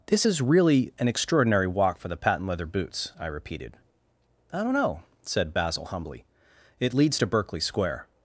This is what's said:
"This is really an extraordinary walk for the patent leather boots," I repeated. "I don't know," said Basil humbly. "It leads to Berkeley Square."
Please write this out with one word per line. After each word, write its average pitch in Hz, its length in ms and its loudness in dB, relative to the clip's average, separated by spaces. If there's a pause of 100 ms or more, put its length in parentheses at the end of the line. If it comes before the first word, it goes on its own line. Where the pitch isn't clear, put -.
"This 214 200 2
is 175 160 2
really 151 560 4
an 123 100 0
extraordinary 113 600 2
walk 92 300 2
for - 100 -12
the 85 80 -6
patent 95 320 0
leather 85 180 -4
boots," - 520 -6
I - 80 -8
repeated. 76 500 -10 (760)
"I 190 120 -4
don't 247 80 -2
know," 233 300 -2 (200)
said 85 300 -2
Basil 85 340 -2
humbly. 76 380 -10 (560)
"It 127 140 -2
leads 143 260 2
to 120 80 2
Berkeley 98 340 -2
Square." 85 460 -4 (200)